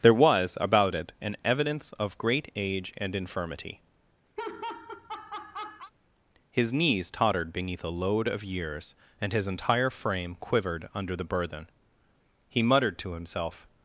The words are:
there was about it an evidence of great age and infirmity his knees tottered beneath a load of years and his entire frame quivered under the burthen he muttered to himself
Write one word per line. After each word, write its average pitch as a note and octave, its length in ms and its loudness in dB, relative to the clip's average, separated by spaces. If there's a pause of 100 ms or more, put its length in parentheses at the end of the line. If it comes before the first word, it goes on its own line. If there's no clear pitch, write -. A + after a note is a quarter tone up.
there A#2 140 10
was A2+ 440 6
about G2+ 360 4
it E2 260 -4
an G#2 240 -4
evidence D3 480 0
of G#2 260 -4
great B2 380 -2
age F#2+ 420 -4
and F#2+ 180 -4
infirmity F2 680 -6 (2750)
his A#2+ 220 0
knees C3+ 380 0
tottered F2+ 420 2
beneath F2+ 320 -4
a E2 60 -2
load G2 360 0
of G#2 180 -4
years E2+ 500 -6 (260)
and G#2 120 -2
his G2+ 140 0
entire A#2+ 440 0
frame F2+ 440 -4
quivered F2+ 600 -2
under F#2 220 -4
the F2 80 -6
burthen E2 460 -4 (760)
he A#2 140 2
muttered A#2+ 360 4
to F2+ 140 -6
himself E2+ 540 -6 (180)